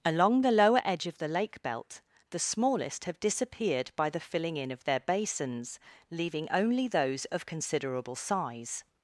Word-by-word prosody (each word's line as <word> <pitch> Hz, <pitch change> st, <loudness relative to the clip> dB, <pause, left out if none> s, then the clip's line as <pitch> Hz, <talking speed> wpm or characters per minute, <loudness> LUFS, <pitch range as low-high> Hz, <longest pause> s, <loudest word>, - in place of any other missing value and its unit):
Along 185 Hz, +10 st, +5 dB
the 260 Hz, -1 st, +5 dB
lower 220 Hz, +3 st, +8 dB
edge 185 Hz, -2 st, -1 dB
of 170 Hz, -2 st, -8 dB
the 155 Hz, -, -2 dB
lake 180 Hz, +7 st, -2 dB
belt, -, -, -7 dB, 0.3 s
the -, -, -6 dB
smallest 230 Hz, -, +1 dB
have 175 Hz, -1 st, -7 dB
disappeared 210 Hz, -, 0 dB
by 155 Hz, -1 st, +3 dB
the 170 Hz, +3 st, -4 dB
filling 165 Hz, -1 st, -3 dB
in 130 Hz, -2 st, -4 dB
of 130 Hz, 0 st, -11 dB
their 135 Hz, -3 st, +2 dB
basins, 145 Hz, -, -2 dB, 0.3 s
leaving 170 Hz, -2 st, -4 dB
only 245 Hz, +6 st, +3 dB
those 135 Hz, -, 0 dB
of 180 Hz, -2 st, -4 dB
considerable 135 Hz, -6 st, -3 dB
size. 120 Hz, -, -3 dB
170 Hz, 165 wpm, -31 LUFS, 140-210 Hz, 0.3 s, lower